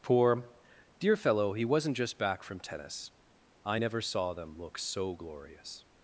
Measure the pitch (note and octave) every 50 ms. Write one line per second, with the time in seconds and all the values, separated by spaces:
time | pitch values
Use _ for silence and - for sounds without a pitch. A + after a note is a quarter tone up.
0 | - - B2+ B2 B2 B2 A#2+ A#2+ A#2+ - - - - - - - - _ _ _
1 | F3+ G3+ A3 G3+ - C3+ A2 G#2 G#2 G2+ G2 A2 A#2 A#2 C#3+ D#3 D3+ D#3 C3 B2
2 | B2 A2+ - - A2 G2 F#2 - - - G2 F2+ - - - D2+ D2 C#2+ - -
3 | - - _ _ _ _ _ _ _ _ _ _ _ G#2 G#2+ A2 A2+ A2+ A2 A#2
4 | G#2+ - - G#2 F2+ F2+ F2 F2 E2+ D#2+ D#2 E2 E2+ D#2+ - - - - - G2
5 | F#2+ F#2+ F2+ E2 E2+ D#2+ D2+ C#2+ C#2+ - D#2 - - - - - - _ _ _